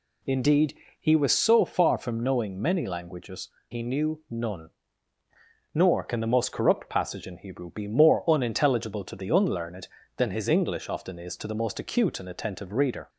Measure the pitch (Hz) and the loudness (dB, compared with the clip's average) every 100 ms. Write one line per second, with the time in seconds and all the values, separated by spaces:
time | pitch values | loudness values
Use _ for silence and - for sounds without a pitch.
0 | _ _ - 135 131 147 151 - - _ | _ _ -4 0 4 4 2 -2 -20 _
1 | - 156 143 - - 233 185 - 165 127 | 2 4 2 0 4 4 4 2 2 2
2 | - 117 123 131 107 95 131 190 110 87 | -2 -2 0 0 -2 -2 -2 0 -2 -4
3 | 87 90 - 92 - _ _ 117 120 135 | -6 -12 -10 -12 -14 _ _ -6 -4 -2
4 | 156 156 _ 113 117 90 82 _ _ _ | -2 -4 _ -4 -4 -4 -10 _ _ _
5 | _ _ _ _ _ _ _ 147 180 110 | _ _ _ _ _ _ _ 2 2 2
6 | - 117 113 123 - - 117 147 - 98 | -2 -2 2 2 0 0 2 2 0 -2
7 | 87 98 95 87 98 90 87 107 104 117 | -2 -8 -10 -10 -12 -10 -10 -8 -2 6
8 | 156 110 - 151 123 104 143 117 113 104 | 6 6 2 2 2 2 2 2 -2 -6
9 | 95 101 98 156 190 92 85 95 - - | -6 -8 0 2 2 -2 -4 -10 -16 -20
10 | _ - 120 98 104 175 135 85 - 90 | _ -2 0 0 2 2 2 -2 -4 -6
11 | - 87 87 - 107 107 113 - - - | -6 -8 -10 -8 -6 -2 -2 -4 -2 0
12 | 196 - 92 90 107 95 92 107 139 95 | 0 -2 -10 -6 -6 -6 -4 0 0 -2
13 | - | -12